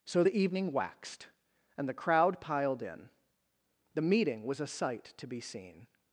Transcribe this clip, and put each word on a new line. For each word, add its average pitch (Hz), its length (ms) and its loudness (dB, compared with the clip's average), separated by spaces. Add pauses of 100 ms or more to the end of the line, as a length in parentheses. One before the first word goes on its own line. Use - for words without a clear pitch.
So, 175 180 2
the 185 140 4
evening 190 380 2
waxed, - 540 -6 (500)
and 143 120 -4
the 131 40 -4
crowd 170 480 4
piled 139 420 -2
in, 95 260 -10 (840)
the 160 60 0
meeting 160 440 2
was 139 160 -4
a 143 60 -2
sight 131 500 -6
to 143 100 -14
be 123 140 -8
seen. 92 460 -14 (260)